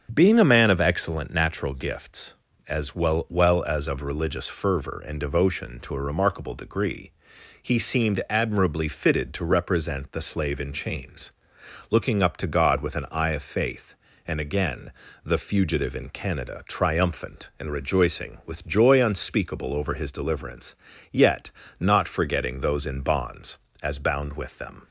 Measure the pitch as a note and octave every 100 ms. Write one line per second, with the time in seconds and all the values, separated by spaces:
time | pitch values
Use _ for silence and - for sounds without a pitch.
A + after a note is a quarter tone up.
0 | - A#2 F#3 A#3 F3 A#2 A2+ F2 E2+ F2
1 | - D#2+ - D#2+ E2 - C#2+ C2 C#2 -
2 | - - - - _ _ - D2+ D2 F2+
3 | E2 D#2+ - F2 F2 F2 - D2+ D2+ C#2
4 | C#2+ D2 D#2+ - - - G2 F2 C#2 G1+
5 | A#1 D2+ D2 E2+ F#2 - A1+ B1 - C2+
6 | C#2+ D#2 G2 - C2 A#1+ - F#2+ G2+ -
7 | - _ _ - - - - A#2+ - B2+
8 | A2 G2 - A2 A2+ G#2 F#2 D#2 D#2 -
9 | E3+ C#2+ B1 - E2 F2+ - F2 D#2+ C#2
10 | C#2 E2 - F2 D2+ C#2 C#2 C2+ - D2+
11 | - - - _ _ _ - - - A2+
12 | - G#2 F#2 - F2 E2+ D#2+ C#2 D2 D2+
13 | C#2 D#2+ D#2+ D2+ - G2 C2 - - -
14 | _ _ - D#2 D2 G2 F2+ A#1 A1 -
15 | - - - E2 - G2+ E2+ D#2 C2+ C2
16 | B1 - G2 D2+ A#1 G#1 - - F2 D#2+
17 | F2+ - - G1+ - _ D#2 D2 C#2 F#2+
18 | F2 - A1+ - - D2+ - G2+ A#2+ C3+
19 | A#2 G2 - A2 F2+ C#2 C2 D2 D2 C#2+
20 | D2 - D2 D2+ B1+ A#1+ - - - -
21 | - B2 A#2+ C#2 - - - _ G2 G#2
22 | E2+ - D#2 C#2+ B1+ C2 D2 D2 C#2+ C2
23 | C#2 D2 A1+ G1+ - - _ _ C#2+ C#2
24 | D2 C#2+ C#2+ C#2+ B1+ - - - -